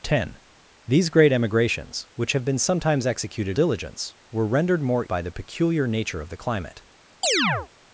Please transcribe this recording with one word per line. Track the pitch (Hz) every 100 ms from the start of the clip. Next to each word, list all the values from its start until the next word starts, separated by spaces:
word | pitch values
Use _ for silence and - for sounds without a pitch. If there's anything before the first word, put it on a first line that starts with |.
Ten | - 143 90 - _ - _ _ -
These | 139 170
great | - 151
emigrations, | 127 113 113 117 - - - - -
which | 117
have | 139 123
been | 131
sometimes | - 175 156 143 123
executed | 117 107 - 98
diligence, | 98 165 104 78 - - - -
were | 110 110
rendered | 131 180 175
more | 131 123
by | - 90
the | 85
peculiar | - - - 170 165 131
nature | 110 110 82
of | 82
the | 87
climate. | - 107 85 - - - - - 698 403 196 - - _ -